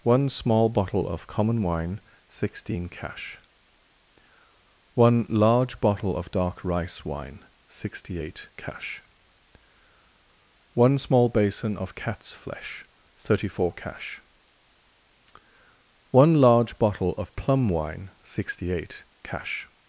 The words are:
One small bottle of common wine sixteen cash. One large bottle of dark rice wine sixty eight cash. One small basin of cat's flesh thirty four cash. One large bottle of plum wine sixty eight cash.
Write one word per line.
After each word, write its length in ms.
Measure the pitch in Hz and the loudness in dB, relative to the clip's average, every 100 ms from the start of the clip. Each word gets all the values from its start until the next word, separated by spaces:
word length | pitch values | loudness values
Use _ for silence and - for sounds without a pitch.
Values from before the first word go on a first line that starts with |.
One 260 | 120 127 139 | 4 2 2
small 400 | - 123 110 113 | -2 2 4 4
bottle 380 | 117 92 101 95 | 2 0 -2 -2
of 200 | 87 - | -6 -6
common 340 | - 110 117 | -2 0 0
wine 400 | 92 82 82 98 _ _ _ | 0 -2 -4 -6 _ _ _
sixteen 640 | - 104 - - 87 87 | -6 -6 -6 -8 -6 -6
cash. 480 | - 76 - - - _ _ _ _ _ _ _ _ _ _ _ _ _ _ _ | -10 -12 -12 -14 -16 _ _ _ _ _ _ _ _ _ _ _ _ _ _ _
One 320 | - 117 120 110 | 4 6 6 2
large 500 | 107 107 120 127 - | 2 4 4 0 0
bottle 380 | 110 101 98 87 | 0 0 -2 -4
of 140 | 87 | -4
dark 340 | 98 90 - | -2 -2 -4
rice 400 | 90 87 85 - | -2 -2 -4 -8
wine 400 | - 73 69 - - _ _ | -8 -8 -10 -16 -20 _ _
sixty 500 | - 104 - - 87 | -10 -8 -10 -10 -8
eight 300 | 78 - - - | -8 -12 -16 -14
cash. 480 | - - - - _ _ _ _ _ _ _ _ _ _ _ _ _ _ _ _ _ | -14 -12 -14 -14 _ _ _ _ _ _ _ _ _ _ _ _ _ _ _ _ _
One 240 | - 123 139 | 2 4 4
small 320 | - 127 120 | 2 4 4
basin 480 | 117 104 - 110 95 | 4 2 0 -6 -6
of 180 | 95 | -8
cat's 380 | - - - - | -8 -8 -8 -12
flesh 560 | - - - - - - _ _ _ | -12 -12 -12 -12 -16 -20 _ _ _
thirty 280 | - 104 98 | -2 0 0
four 280 | - 90 | -2 -2
cash. 480 | - - - - - _ _ _ _ _ _ _ _ _ _ _ - _ _ _ _ _ _ _ | -2 -14 -12 -14 -16 _ _ _ _ _ _ _ _ _ _ _ -20 _ _ _ _ _ _ _
One 300 | 127 151 160 | 6 6 8
large 380 | 123 120 117 - | 6 6 2 0
bottle 340 | 110 101 90 - | 0 2 -2 -2
of 180 | 92 - | -8 -6
plum 320 | - 135 117 | 0 2 2
wine 420 | 82 78 87 95 _ | 0 -2 -8 -14 _
sixty 500 | - - - - 90 | -10 -6 -6 -6 -4
eight 320 | 87 78 - - _ | -4 -6 -14 -20 _
cash. 460 | - - - - - _ | -12 -10 -8 -10 -10 _